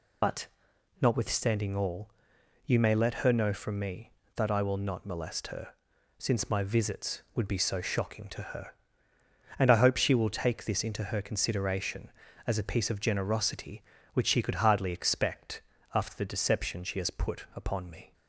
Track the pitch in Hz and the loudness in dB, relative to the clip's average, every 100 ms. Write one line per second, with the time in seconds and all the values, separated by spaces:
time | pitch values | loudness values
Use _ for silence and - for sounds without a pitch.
0 | _ _ 104 - - _ _ _ _ _ | _ _ -2 -2 -14 _ _ _ _ _
1 | 127 120 - - 120 107 101 98 95 87 | 2 2 -2 -2 0 0 -2 -2 -2 -4
2 | 104 _ _ _ _ _ - 120 117 110 | -12 _ _ _ _ _ 2 4 6 4
3 | 113 - 127 120 104 98 - 101 101 95 | 2 2 2 4 2 0 -4 -4 -4 -6
4 | - _ _ - 107 104 101 98 101 92 | -14 _ _ -2 0 2 0 0 -2 -4
5 | 101 85 80 - - 90 - _ _ _ | -6 -6 -4 -6 -8 -10 -10 _ _ _
6 | _ _ - 120 - 104 98 113 107 - | _ _ -2 0 0 0 2 0 0 -4
7 | - - _ - 101 95 - 95 - - | -8 -10 _ -4 -2 0 0 -2 -2 -2
8 | - - 98 - 98 - - _ _ _ | -4 -8 -10 -10 -8 -10 -12 _ _ _
9 | _ _ _ _ _ - 127 113 127 127 | _ _ _ _ _ 2 6 8 8 6
10 | - 127 110 - 131 117 - 101 113 107 | 2 4 4 2 -2 0 -2 -2 -2 -4
11 | 101 107 - 104 - 101 98 95 - - | -4 -4 -4 -2 0 0 0 -2 -4 -8
12 | - _ - - - 110 101 123 - 104 | -14 _ -20 -8 -2 -2 0 0 0 0
13 | - 101 98 110 - - - 101 _ - | 0 0 0 0 -2 -4 -10 -14 _ -20
14 | _ - - 123 110 90 110 101 95 87 | _ -2 2 2 0 2 4 4 0 -2
15 | - - 95 - - - _ _ _ 110 | -4 0 -2 -4 -14 -14 _ _ _ -2
16 | - - 101 104 - 110 - 92 87 95 | -2 -6 -4 -2 0 0 0 -4 -6 -4
17 | 87 - - 85 - - - 98 90 82 | -4 -2 -2 -2 -10 -8 -4 -4 -6 -14
18 | - _ | -20 _